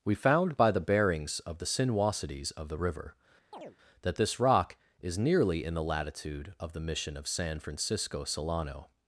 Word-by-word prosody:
We 105 Hz, -, +1 dB
found 150 Hz, -, +4 dB
by 115 Hz, -2 st, +7 dB
the -, -, 0 dB
bearings 95 Hz, -8 st, +2 dB
of 85 Hz, -1 st, -11 dB
the 90 Hz, -, -8 dB
sinuosities 105 Hz, -, 0 dB
of 80 Hz, -1 st, -11 dB
the 75 Hz, -, -7 dB
river, 85 Hz, -3 st, -4 dB, 0.9 s
that -, -, -2 dB
this -, -, +1 dB
rock -, -, +4 dB, 0.2 s
is 90 Hz, +2 st, -5 dB
nearly 105 Hz, -, +3 dB
in 85 Hz, +1 st, -5 dB
the 80 Hz, -, -2 dB
latitude 75 Hz, +2 st, -5 dB
of 85 Hz, -1 st, -8 dB
the 80 Hz, -, -9 dB
mission 80 Hz, -2 st, -4 dB
of 70 Hz, -, -13 dB
San 80 Hz, -3 st, -2 dB
Francisco 75 Hz, -1 st, -3 dB
Solano. 75 Hz, -2 st, -4 dB
85 Hz, 170 wpm, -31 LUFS, 75-100 Hz, 0.9 s, by